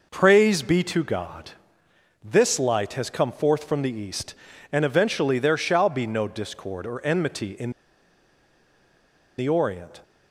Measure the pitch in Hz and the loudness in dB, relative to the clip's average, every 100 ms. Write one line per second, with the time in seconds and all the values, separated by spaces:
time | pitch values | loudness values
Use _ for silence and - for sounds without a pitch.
0 | _ - 190 202 220 185 123 175 180 170 | _ 4 6 8 6 2 2 0 2 -2
1 | 156 95 85 80 - - _ _ _ _ | -2 -4 -6 -14 -18 -20 _ _ _ _
2 | _ _ 107 156 240 - 127 110 101 - | _ _ 0 2 2 0 0 0 -2 -6
3 | 120 - 139 - 151 151 - 147 135 110 | -8 -2 -2 0 0 0 -2 -2 -2 -4
4 | 101 - - - - - - 143 151 139 | -8 -10 -12 -16 -20 -20 -4 -2 2 2
5 | 214 - 143 127 143 156 - 175 196 131 | 0 0 0 2 2 0 0 2 2 0
6 | 113 110 107 - 101 - 98 92 101 123 | -2 -2 -4 -6 -10 -10 -10 -10 -8 -6
7 | 147 175 160 - 101 95 120 - _ _ | -2 0 -2 -4 -8 -6 -8 -8 _ _
8 | _ _ _ _ _ _ _ _ _ _ | _ _ _ _ _ _ _ _ _ _
9 | _ _ _ - 131 165 131 92 87 - | _ _ _ -6 0 0 0 -4 -14 -20
10 | _ _ _ | _ _ _